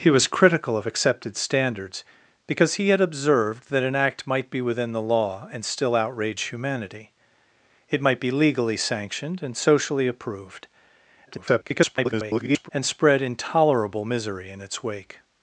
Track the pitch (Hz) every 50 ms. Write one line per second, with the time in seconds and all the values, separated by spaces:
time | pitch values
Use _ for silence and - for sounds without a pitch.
0 | - 170 147 175 - - - - 190 180 165 156 - 131 113 107 101 113 - -
1 | - 139 120 - - 117 101 - - - - 135 131 127 113 98 95 95 - -
2 | - _ _ _ _ _ _ _ _ - 156 - 170 156 - - 196 196 196 190
3 | 190 170 156 139 139 147 139 123 107 107 113 123 _ _ 139 131 127 131 135 139
4 | 139 135 - - - 135 131 135 127 _ - 131 123 120 117 120 120 117 113 113
5 | 110 110 117 113 110 98 95 98 135 214 156 117 107 - - - 143 123 120 117
6 | 110 117 131 117 107 110 107 - - - - 117 127 139 139 123 107 95 - 107
7 | 107 _ _ _ _ _ _ _ _ _ _ _ _ _ _ _ _ _ - 135
8 | 139 135 127 - 135 123 127 143 156 151 131 127 120 113 107 98 - - 127 107
9 | 104 101 - - 143 151 180 185 160 131 117 - - 156 151 143 - - 151 135
10 | 131 127 120 _ - 123 104 98 98 92 - - - _ _ _ _ _ _ _
11 | _ _ _ _ _ _ - - - - 156 143 - - 151 - 170 - _ -
12 | 127 - 113 107 107 107 110 113 113 123 143 - - - - 143 131 - - -
13 | 160 151 139 135 135 127 123 - - - - 165 156 156 135 117 107 101 98 107
14 | 104 113 123 120 107 107 98 92 92 95 98 98 98 98 - - - 113 104 101
15 | 95 _ - - _ _ _ _